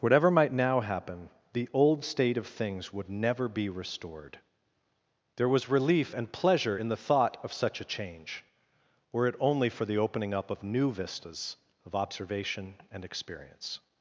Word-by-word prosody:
Whatever 145 +9 +7
might 155 -5 +6
now 130 0 +3
happen, 90 -5 -6 0.2
the 120 0 -2
old 145 +2 +5
state 135 -5 +2
of 120 - -3
things 95 -5 -5
would 100 0 -8
never 120 +6 0
be 105 -2 -3
restored. 90 -5 -9 1.0
There 125 +1 +2
was 130 -1 +3
relief 140 +3 +3
and 115 -3 -5
pleasure 145 - +3
in 110 +2 -3
the 110 0 -3
thought - - +3
of - - -8
such - - -2
a - - -8
change, 85 -6 -8 0.7
were 120 +1 +2
it 125 - 0
only 135 -3 +3
for 115 - -4
the 105 0 -1
opening 105 -1 0
up 95 - -3
of - - -6
new 125 +7 +1
vistas 95 -6 -7 0.3
of - - -16
observation 100 0 -4 0.2
and - - -11
experience. - - -9
115 Hz, 165 wpm, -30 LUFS, 100-130 Hz, 1.0 s, Whatever